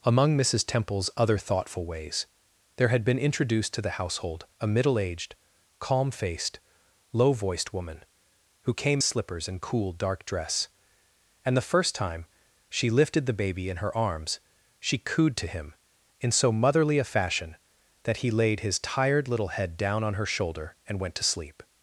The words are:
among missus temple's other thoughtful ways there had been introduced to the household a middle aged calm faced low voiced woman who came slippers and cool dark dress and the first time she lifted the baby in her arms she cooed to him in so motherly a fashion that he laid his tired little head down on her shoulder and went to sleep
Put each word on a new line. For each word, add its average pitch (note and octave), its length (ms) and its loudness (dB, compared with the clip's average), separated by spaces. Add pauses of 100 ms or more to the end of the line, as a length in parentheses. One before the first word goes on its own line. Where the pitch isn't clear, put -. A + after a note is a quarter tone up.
among C3+ 320 6
missus B2 280 2
temple's G2+ 520 -2
other A2 220 4
thoughtful F#2 480 -2
ways D#2+ 400 -6 (520)
there B2+ 100 4
had A#2 180 2
been B2+ 140 2
introduced A#2 560 0
to A2+ 80 -4
the G2+ 180 -4
household F2 460 -6 (120)
a - 60 -2
middle A#2+ 320 2
aged F2+ 380 -4 (420)
calm C3+ 320 0
faced - 500 -6 (540)
low B2+ 200 6
voiced G2 380 -2
woman F2 320 -8 (600)
who B2 100 0
came C#3+ 300 0
slippers F2+ 440 -4
and F#2 140 -8
cool G2+ 320 -2
dark F#2+ 320 -4
dress - 440 -4 (760)
and B2+ 140 2
the - 140 -2
first F3 220 2
time E2+ 320 -4 (440)
she - 200 -2
lifted C#3+ 360 2
the B2 80 0
baby F#2+ 360 -2
in F2+ 80 -6
her G2+ 180 -4
arms F2+ 440 -2 (400)
she - 180 -2
cooed D#3 380 2
to - 120 -4
him D#2 260 -8 (480)
in A#2+ 100 0
so - 180 4
motherly C#3+ 480 4
a C3+ 60 2
fashion F2 540 -2 (460)
that A2 140 0
he B2 140 0
laid A2 300 2
his G#2 180 0
tired C3+ 480 0
little A2 220 0
head F#2 260 -4
down G#2 300 0
on G#2 80 -2
her G2+ 120 -2
shoulder D#2+ 520 -4 (100)
and G2 140 -4
went F2+ 140 -6
to - 80 -4
sleep - 400 -4 (180)